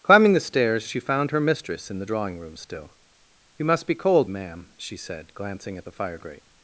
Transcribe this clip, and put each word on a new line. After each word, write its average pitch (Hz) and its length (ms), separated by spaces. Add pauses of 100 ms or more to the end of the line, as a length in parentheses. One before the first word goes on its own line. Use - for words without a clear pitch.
Climbing 208 300
the 170 60
stairs, 113 440
she - 160
found 139 300
her 151 100
mistress 147 520
in 95 80
the 98 80
drawing 101 340
room 80 160
still. 76 380 (640)
'You 151 80
must 160 200
be 165 100
cold, 165 340
ma'am,' 90 500
she - 180
said, 80 380
glancing 98 420
at 87 120
the 90 80
fire 87 260
grate. - 240 (200)